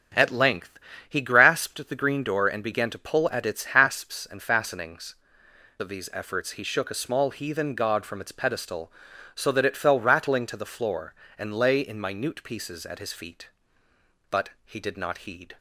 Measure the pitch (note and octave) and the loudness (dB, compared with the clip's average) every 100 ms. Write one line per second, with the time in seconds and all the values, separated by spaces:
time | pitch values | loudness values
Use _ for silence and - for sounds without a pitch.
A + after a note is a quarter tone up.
0 | _ - C3 B2 C3+ F#2 - - - - | _ 2 2 4 2 2 -10 -20 -20 -20
1 | - D3 B2 B2 C3+ E3 - - C#3 B2+ | -4 -4 4 10 10 8 -6 -8 -10 -2
2 | C#3 C#3 A#2+ G2 G2 G#2+ G#2+ A2+ A#2 - | 0 0 0 2 2 0 -4 -2 -2 -4
3 | - D#3 D#3+ B2 A2 - - C3+ C3+ - | 0 2 2 0 -2 -4 4 6 6 2
4 | - - - G2 - A#2 A2 F#2 D#2+ E2+ | -10 -12 -12 -12 0 0 0 -8 -10 -12
5 | - - _ _ - - - - F#2+ G2 | -16 -16 _ _ -20 -20 -20 -10 -8 -8
6 | F2 F#2 - F#2+ - - G2+ - B2+ - | -10 -10 -6 -6 -6 -10 -4 -4 -4 -6
7 | - B2 C#3 - C#3+ D3+ D3+ A#2+ A2+ G#2+ | -2 0 0 -2 -6 -4 -4 0 2 2
8 | - G2+ G2 - C3 A2 - F2 E2+ - | -2 -10 -10 -4 -2 -2 -6 -10 -10 -18
9 | - - - - D3 C3 B2+ - D3 C3+ | -20 -20 -18 -4 0 4 2 4 4 4
10 | A2+ C3+ - C3 A#2+ G#2+ G#2 - A2+ E2 | 6 4 4 0 -2 -8 -10 -4 -2 -2
11 | E2+ _ - - G#2+ G#2+ B2+ C3+ C3+ G#2+ | -6 _ -20 -10 -6 2 2 2 -2 -6
12 | G2 G2 D3 - - A2 - E2+ F2 F2 | -6 -4 -6 -8 -10 -10 -10 -12 -10 -10
13 | G2 - E2+ - - _ _ _ _ _ | -10 -10 -12 -16 -20 _ _ _ _ _
14 | _ _ _ F#2+ - - _ A2 G2+ F#2+ | _ _ _ -2 -2 -10 _ -6 -6 -4
15 | F2+ F2 - E2+ F2 - | -6 -6 -10 -14 -18 -20